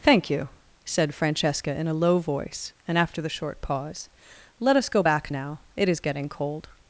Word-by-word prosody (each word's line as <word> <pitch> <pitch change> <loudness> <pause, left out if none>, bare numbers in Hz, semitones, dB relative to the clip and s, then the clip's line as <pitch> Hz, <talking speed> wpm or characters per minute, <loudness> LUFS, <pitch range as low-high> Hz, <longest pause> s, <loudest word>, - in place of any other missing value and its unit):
Thank 250 - +7
you," 140 -1 -1 0.3
said 155 -4 +1
Francesca 150 -2 0
in 155 +3 -3
a 160 - 0
low 170 +3 +4
voice, 145 -5 -5
and 170 -1 +1
after 170 0 +2
the 160 - -4
short 150 -1 -6
pause: 140 +2 -5 0.5
"Let 270 +3 +5
us 270 -4 +4
go 205 -3 +4
back 155 -4 +2
now; 145 +2 -6 0.2
it 200 0 +2
is 170 -3 +2
getting 145 -1 -3
cold." 150 +2 -6
155 Hz, 190 wpm, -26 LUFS, 145-170 Hz, 0.5 s, Thank